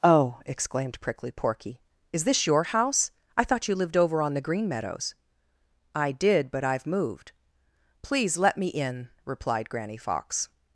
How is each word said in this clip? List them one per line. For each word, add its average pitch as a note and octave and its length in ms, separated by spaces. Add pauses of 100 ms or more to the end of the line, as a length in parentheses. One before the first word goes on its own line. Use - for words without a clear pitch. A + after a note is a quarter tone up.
"Oh!" D3 420
exclaimed C3+ 540
Prickly - 320
Porky, A2+ 500 (300)
"is D#3+ 120
this C4 240
your D#3 160
house? A#3+ 480 (260)
I A#3 60
thought B3 240
you G3+ 80
lived F3+ 200
over D#3+ 260
on D3 120
the C#3 80
Green F#3 260
Meadows." A2 460 (800)
"I D3 180
did, D3+ 380
but C3+ 140
I've C3 240
moved. D#3 460 (680)
Please B3 360
let F#3+ 200
me F#3+ 120
in," B2+ 400 (160)
replied A#2 440
Granny A2 280
Fox. - 520 (260)